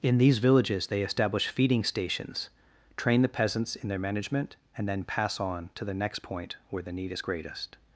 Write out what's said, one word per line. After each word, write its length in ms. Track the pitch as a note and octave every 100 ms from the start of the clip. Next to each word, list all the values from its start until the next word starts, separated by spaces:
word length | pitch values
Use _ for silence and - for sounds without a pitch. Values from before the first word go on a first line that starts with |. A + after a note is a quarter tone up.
In 160 | C3 B2
these 220 | C3 A#2
villages 480 | B2+ C3 A2+ F#2+ -
they 160 | G2+
establish 440 | F#2+ - G#2 G#2 -
feeding 360 | - C3 A#2+
stations, 680 | - - F2+ - - - - _ _ _ _ -
train 240 | B2 A#2+
the 80 | B2+
peasants 460 | - G#2+ A2 A2+
in 120 | - G#2
their 120 | F#2+
management 560 | F#2+ G#2 G2+ C#3 C#3+ - _
and 140 | - G2+
then 140 | G2
pass 360 | F2+ - G#2+ -
on 300 | F#2+ F2+ F2
to 100 | -
the 80 | G2+
next 320 | F#2+ G#2 -
point 320 | - F2+ F2 - _
where 140 | F#2+
the 100 | F2+
need 180 | F2+ F#2
is 100 | F2+
greatest. 580 | - E2+ D#2+ - - - _